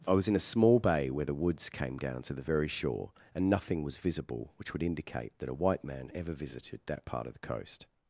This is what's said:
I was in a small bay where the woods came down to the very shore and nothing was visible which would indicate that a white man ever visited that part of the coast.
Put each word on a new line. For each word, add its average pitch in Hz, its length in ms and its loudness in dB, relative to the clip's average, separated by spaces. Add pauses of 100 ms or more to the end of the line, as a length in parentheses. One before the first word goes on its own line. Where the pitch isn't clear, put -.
I 92 60 6
was 95 140 6
in 107 80 4
a 92 40 4
small 113 400 6
bay 76 320 4
where 71 160 -2
the 71 60 -2
woods 80 360 0
came 65 300 -6
down 64 240 -4
to 71 100 -8
the 67 80 -6
very 76 260 2
shore 55 440 -4 (240)
and 92 120 2
nothing 95 360 2
was 69 160 -6
visible 73 560 -4
which - 180 -10
would 73 80 -2
indicate 73 560 -4
that 64 120 -6
a 64 40 -4
white 87 300 2
man 67 260 -8
ever 85 240 -6
visited 69 560 -8
that - 180 -6
part 60 220 -6
of 58 60 -12
the - 140 -14
coast. - 380 -8 (240)